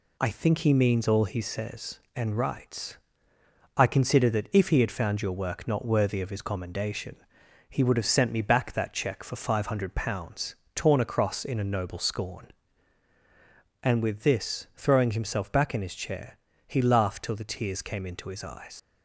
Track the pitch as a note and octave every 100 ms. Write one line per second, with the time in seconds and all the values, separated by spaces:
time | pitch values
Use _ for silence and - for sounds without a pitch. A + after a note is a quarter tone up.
0 | _ _ B2+ - E3 D#3+ D3+ C3+ B2+ A#2
1 | A2 A2 G#2 A#2+ - - A2 - - -
2 | _ - A2 G#2+ C3+ B2 - - - -
3 | _ _ _ _ _ _ _ - B2+ C#3
4 | B2+ C#3 A#2+ A2 - G3 F#3 C#3+ A2+ -
5 | A2 G#2 G#2 F#2 F2+ F2 - G#2 A#2 A2
6 | G2+ G2+ F#2 G2 - G2+ F2+ F2+ G#2 G#2
7 | - - _ _ _ _ _ - B2+ A#2
8 | G#2+ - A#2+ A2+ G#2+ B2 - - G2 -
9 | G2+ F#2+ - G2+ - G#2+ G#2 G#2+ F#2+ -
10 | - G2 E2 - - - _ - D#3 C#3+
11 | A#2 - G2+ - - A2+ G2+ G2 F2+ F2+
12 | - - F#2 F2 - _ _ _ _ _
13 | _ _ _ _ _ _ _ _ B2+ A#2+
14 | A2 G#2 D3+ B2 - - - - - C3+
15 | B2 A2 A2 G#2+ F#2+ C3+ C#3+ A2+ F#2+ -
16 | - F2+ - - _ _ _ C#3 B2 A#2+
17 | G#2 - - G#2+ G#2 - G#2 F#2+ - G2+
18 | F#2+ F2 - F#2+ E2 - - - _ _